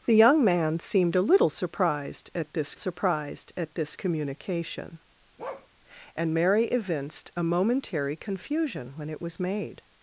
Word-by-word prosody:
The 230 Hz, -, +6 dB
young 240 Hz, +7 st, +8 dB
man 170 Hz, -5 st, +3 dB
seemed 180 Hz, -1 st, +2 dB
a 185 Hz, -, +5 dB
little 390 Hz, -, +6 dB
surprised 150 Hz, -7 st, -2 dB
at 165 Hz, -3 st, -5 dB
this 155 Hz, -4 st, -1 dB
surprised 175 Hz, -5 st, -3 dB
at 160 Hz, -3 st, -5 dB
this 155 Hz, -3 st, -2 dB
communication, 165 Hz, 0 st, -4 dB, 1.2 s
and 160 Hz, 0 st, -1 dB
Mary 190 Hz, +7 st, +4 dB
evinced 170 Hz, -, -3 dB
a 175 Hz, -, 0 dB
momentary 175 Hz, -, 0 dB
confusion 205 Hz, -, -4 dB
when 150 Hz, -1 st, -8 dB
it 155 Hz, +1 st, -8 dB
was 170 Hz, 0 st, -5 dB
made. 190 Hz, +3 st, -4 dB
175 Hz, 140 wpm, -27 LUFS, 155-200 Hz, 1.2 s, young